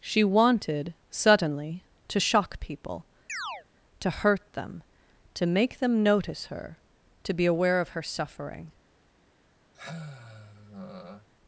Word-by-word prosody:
She 215 - +3
wanted, 195 -7 +3 0.2
suddenly, 165 -5 +3 0.2
to 205 - -1
shock 200 +1 +2
people, - - -11 0.9
to - - -1
hurt 205 -1 0
them, - - -10 0.5
to 175 - -1
make 200 +9 +1
them 240 -5 +2
notice 205 -2 +1
her, - - -13 0.4
to 195 - -3
be 175 0 +1
aware 180 +1 +3
of 175 - -5
her 165 -2 -8
suffering. 150 0 -8
185 Hz, 105 wpm, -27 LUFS, 165-210 Hz, 0.9 s, She